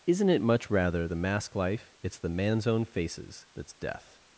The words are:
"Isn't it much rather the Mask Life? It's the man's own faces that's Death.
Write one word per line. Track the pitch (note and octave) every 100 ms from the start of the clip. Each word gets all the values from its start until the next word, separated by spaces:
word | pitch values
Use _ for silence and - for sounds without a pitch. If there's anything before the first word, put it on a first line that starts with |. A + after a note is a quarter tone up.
| -
"Isn't | F3+ G3
it | D#3
much | A2+ A#2 -
rather | G2+ F2+ E2+
the | E2+ E2+
Mask | F#2 G#2 -
Life? | G2+ F2+ A2 - _
It's | F#2 -
the | F2
man's | E2+ G2+ A2 A2+
own | A2+
faces | A2+ G2 E2 - - - -
that's | - -
Death. | - - - - - _